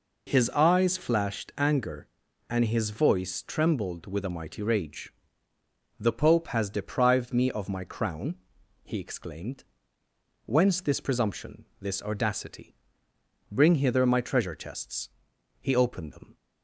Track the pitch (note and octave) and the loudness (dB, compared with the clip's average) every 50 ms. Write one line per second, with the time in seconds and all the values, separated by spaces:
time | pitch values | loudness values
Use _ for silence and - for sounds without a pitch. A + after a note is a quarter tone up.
0 | _ _ _ _ _ - - C3 A#2+ A#2 - D3 D#3 E3+ F3+ F3+ F#3+ F3+ F#3 - | _ _ _ _ _ 0 2 2 2 2 2 2 4 4 4 4 2 0 0 -2
1 | - - A#2 G#2 G2+ G2+ - - - - _ - C#3+ D3 D3+ C#3 - E2+ D2+ D2 | -2 0 0 0 0 -2 -4 -8 -14 -14 _ -2 0 2 2 0 -2 -4 -10 -10
2 | - _ _ _ _ _ _ _ _ _ A#2+ A#2+ A#2+ A2 A2+ A2+ A2 G#2+ G2+ - | -14 _ _ _ _ _ _ _ _ _ 0 0 0 2 0 0 -2 -2 -2 2
3 | D#3 C#3 G#2+ F#2 F#2 F2+ - - - - - - D#3 E3+ D#3+ A#2+ G#2 F#2 F2 E2+ | 2 4 4 2 -2 -4 -8 -10 -10 -8 -2 0 2 2 2 0 -2 -4 -6 -8
4 | - G2 F#2+ G2+ F#2 F#2 F2+ E2 D#2+ D#2+ - - G#2 A2 A#2 G#2 E2+ D2 - - | -8 -4 -4 -4 -2 -2 -4 -4 -6 -8 -6 -4 0 0 0 0 0 -4 -10 -16
5 | - - _ _ _ _ _ _ _ _ _ _ _ _ _ _ _ _ _ _ | -16 -16 _ _ _ _ _ _ _ _ _ _ _ _ _ _ _ _ _ _
6 | G2+ A#2 A2+ - D3 D#3 E3+ E3 E3 - - A2+ G#2+ G2+ G#2 G#2 - - - - | 0 0 0 4 4 4 4 4 2 -2 -2 -2 -2 0 -2 -6 -6 -4 0 2
7 | B2 B2 B2+ C3 B2 - - A#2+ B2+ C3 - A2 G2 - F#2+ F#2 F#2 - - - | 4 4 4 2 0 0 0 0 2 2 0 -4 -4 -4 -6 -6 -6 -10 -4 -4
8 | A2+ F#2+ D#2+ D#2 F#2 D3 F3+ - _ _ _ _ - _ _ _ _ - A#2+ G2+ | -4 -4 -2 -4 -6 -6 -6 -8 _ _ _ _ -20 _ _ _ _ -6 -6 -6
9 | F#2 - - - - F2 D#2 D#2+ F2 A#2 C#3 - - _ _ _ _ _ _ _ | -6 -6 -12 -10 -10 -10 -10 -6 -6 -8 -8 -8 -14 _ _ _ _ _ _ _
10 | _ _ _ _ _ _ _ _ _ - A2 D3+ F#3+ G3+ F3+ - - D3 C#3 - | _ _ _ _ _ _ _ _ _ 0 2 4 4 4 2 0 0 -2 -2 0
11 | _ - B2+ A#2 A2+ G#2 - - - D2+ - - - _ _ _ F#2+ G2 F#2+ - | _ -2 0 0 0 0 -2 -6 -12 -14 -16 -16 -20 _ _ _ -6 -4 -4 -4
12 | - G#2 G#2+ G2+ A#2 G#2+ G2+ - - G2 - - - - _ _ _ _ _ _ | -4 -6 -2 0 -2 -2 -2 -4 -10 -12 -14 -16 -18 -20 _ _ _ _ _ _
13 | _ _ _ _ _ _ _ _ _ _ G2+ A2+ C#3+ E3+ F3 C#3 C#3+ C3 A#2 B2+ | _ _ _ _ _ _ _ _ _ _ 2 4 6 6 6 4 2 2 2 4
14 | B2+ B2 B2 B2 A#2+ - - B2+ G2+ F2+ D#2 - - D2 - - - _ - - | 4 4 2 2 0 2 0 0 0 0 -6 -8 -10 -10 -10 -10 -12 _ -10 -10
15 | - - _ _ _ _ _ _ _ _ _ _ _ C#3 C3 A#2+ B2+ A#2+ - - | -10 -12 _ _ _ _ _ _ _ _ _ _ _ 0 2 2 2 2 0 -8
16 | E2 D2+ - - - - - _ _ _ _ _ | -10 -10 -12 -14 -20 -20 -20 _ _ _ _ _